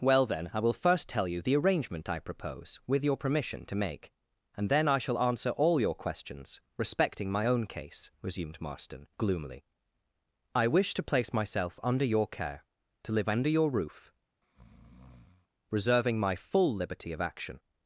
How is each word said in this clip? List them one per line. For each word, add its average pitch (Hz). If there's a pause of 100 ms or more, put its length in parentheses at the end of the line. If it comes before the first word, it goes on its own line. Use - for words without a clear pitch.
"Well, 135
then, 90
I 110
will 117
first 175
tell 101
you 87
the 131
arrangement 147
I 85
propose, 78
with 135
your 143
permission, 139
to -
make, 92 (440)
and 101
then 147
I 139
shall 123
answer 123
all 160
your 95
questions, - (160)
respecting -
my 104
own 120
case," - (120)
resumed 82
Marston, 71
gloomily. 78 (920)
"I 117
wish 175
to 160
place 127
myself 104
under 127
your 107
care, 73 (400)
to 113
live 110
under 120
your 156
roof, 95 (1600)
reserving 117
my 95
full 185
liberty 87
of 78
action. 78 (260)